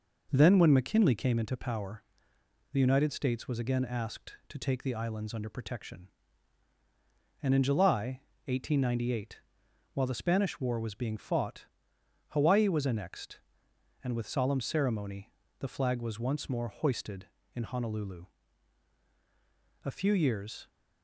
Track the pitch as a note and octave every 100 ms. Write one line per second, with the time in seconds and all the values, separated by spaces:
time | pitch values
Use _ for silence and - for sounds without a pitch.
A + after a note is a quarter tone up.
0 | _ _ - C3 D#3 G3 E3 C3+ - A3
1 | F#3 A#2 C3 A#2 A2 B2+ - A2+ G2 G#2+
2 | _ _ _ _ _ _ _ C#3 C3 C3+
3 | D3+ - C3 A#2 - A#2 A#2 C3 C3 B2
4 | A2+ - - - _ C3+ - C3 C3+ A2
5 | A#2 A2 G#2+ A2+ G#2+ - - A#2+ - F2
6 | F2+ _ _ _ _ _ _ _ _ _
7 | _ _ _ _ C#3 C3+ C3 C#3+ F#3+ A2+
8 | A2+ C3 _ _ - C3 - D3 B2+ A#2+
9 | A#2+ A#2 F#2+ - _ _ _ _ _ -
10 | C3 B2 - F#3 G3+ - B2+ A#2 A2+ G2
11 | A#2 G#2+ - D#3+ G#2+ - - _ _ _
12 | _ _ _ D3 D3+ G3+ G#3+ D#3+ C3+ A2
13 | F2 - - - _ _ _ _ _ _
14 | B2+ A#2 A2 D3 C3 C#3 - D#3 C3+ A2
15 | G2+ G2 - _ _ _ C3+ - C3 B2+
16 | A#2 G#2+ A#2+ D3 - A#2+ A#2 - D3 B2
17 | - F#2+ - _ _ - A2+ B2+ A#2+ G#2+
18 | G2+ F2+ E2+ _ _ _ _ _ _ _
19 | _ _ _ _ _ _ _ _ C#3+ -
20 | G3 G3+ D3 G#2 G#2 - - _ _ _